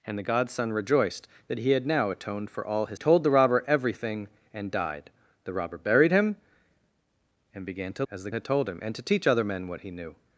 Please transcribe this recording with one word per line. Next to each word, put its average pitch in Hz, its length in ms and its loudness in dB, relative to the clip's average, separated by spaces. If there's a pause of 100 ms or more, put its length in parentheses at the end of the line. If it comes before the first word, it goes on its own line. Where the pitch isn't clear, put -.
And 104 120 -6
the 101 60 -6
godson 117 500 -2
rejoiced 107 540 0 (200)
that 120 120 -4
he 123 120 2
had 131 140 2
now 139 240 0
atoned 104 400 -6
for - 160 -10
all 107 220 -2
his 101 120 -12
told 160 280 4
the 151 80 4
robber 127 360 6
everything 113 600 -2 (260)
and 101 180 -8
died. 78 400 -4 (340)
The 92 80 -6
robber 87 240 -4
buried 135 340 4
him 208 260 4 (1160)
and 98 100 -10
began 95 300 -8
to 135 140 -4
as 95 140 -12
the 101 80 -8
had 113 120 -4
told 135 260 0
him, 85 140 -10
and 110 100 -6
to - 80 -10
teach 202 240 0
other 120 180 4
men 95 220 -4
what 87 140 -8
he 98 100 -12
knew. 85 240 -12 (240)